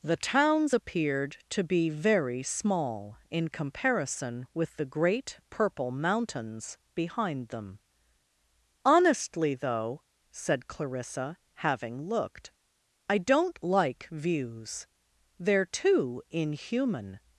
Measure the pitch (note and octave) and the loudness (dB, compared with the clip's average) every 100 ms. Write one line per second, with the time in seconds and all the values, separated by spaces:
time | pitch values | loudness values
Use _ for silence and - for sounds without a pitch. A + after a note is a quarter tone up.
0 | D#3 E3 - C#4 D4+ D#4 D4+ A#3+ - F3 | 0 -2 2 4 6 4 4 2 0 -2
1 | D3+ C#3 C#3 - _ - F3 F3+ E3 D3+ | 0 0 -2 -6 _ -4 2 2 2 2
2 | G3 G#3 C3 B2 C3+ - G#3 F3+ C#3 A2 | 4 4 2 -4 -6 -2 0 0 -2 -4
3 | G#2 A2 _ E3 E3 - C#3+ - C4+ A#3 | -10 -16 _ -4 -2 -4 -6 0 0 2
4 | C#3 - B2+ A#2+ B2+ D#3+ E3 - C#3 D3+ | -2 -4 -6 -8 -8 -4 -4 -2 -6 2
5 | F3 A3+ - - _ - G#3 - B2 C3 | 2 2 -4 -16 _ 0 0 0 -6 -2
6 | E3 A3 A#3 C3 A2 A2 - - _ - | 0 0 -2 -6 -8 -10 -12 -16 _ -6
7 | E3 - G#3 C3+ A#2+ A#2 G2 G2 _ _ | -4 -2 -4 -4 -6 -8 -10 -14 _ _
8 | _ _ _ _ _ _ _ _ B3+ E4 | _ _ _ _ _ _ _ _ 6 8
9 | F4+ B3+ - E3+ D#3 C3 C#3 A#2 A2 C#3+ | 6 4 -2 -2 0 0 -2 0 -2 -6
10 | _ _ _ - - C#3 - - C#3+ B2+ | _ _ _ -8 -2 -2 -2 -6 -4 -4
11 | A#2+ - C3 F3 _ - D#3 C3 A#2 B2 | -6 -6 -6 -8 _ -2 0 0 -4 -8
12 | D#3+ A3+ G#2 - - _ _ _ _ _ | -4 -2 -4 -8 -20 _ _ _ _ _
13 | - G3+ F3 C#4 F4+ - F3 F#3+ D#3 - | -2 0 4 4 4 -2 0 2 2 -2
14 | - D#3+ D#3+ D#3+ A#2+ A2+ A2 - - _ | -12 -4 0 0 -2 -8 -12 -12 -14 _
15 | _ _ _ _ F3+ G3 F#3 - G4 F4+ | _ _ _ _ 2 2 2 0 4 4
16 | C3+ B2 - E3 D3+ D3 - A#3 C4+ C#3+ | 2 -4 -6 -2 -2 -4 -4 -2 0 -2
17 | G2 F#2+ _ | -6 -14 _